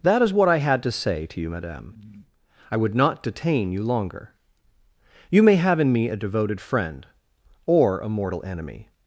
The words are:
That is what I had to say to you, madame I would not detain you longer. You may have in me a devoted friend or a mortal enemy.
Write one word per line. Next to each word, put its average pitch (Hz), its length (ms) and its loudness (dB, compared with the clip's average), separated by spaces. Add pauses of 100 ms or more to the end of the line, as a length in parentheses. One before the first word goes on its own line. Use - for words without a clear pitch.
That 208 180 4
is 214 120 2
what 196 160 4
I 170 80 4
had 139 260 2
to 123 80 -2
say 82 360 -4
to - 140 -8
you, 82 80 -4
madame 85 760 -12 (440)
I 113 60 -2
would 110 180 0
not 135 280 2
detain 120 500 -2
you 98 100 -4
longer. 110 520 -6 (960)
You 196 120 6
may 214 140 8
have 175 240 2
in 135 120 4
me 117 160 0
a 110 80 -4
devoted 104 440 -4
friend 80 460 -4 (600)
or 135 340 2
a 110 80 -8
mortal 98 360 -4
enemy. 82 440 -10 (200)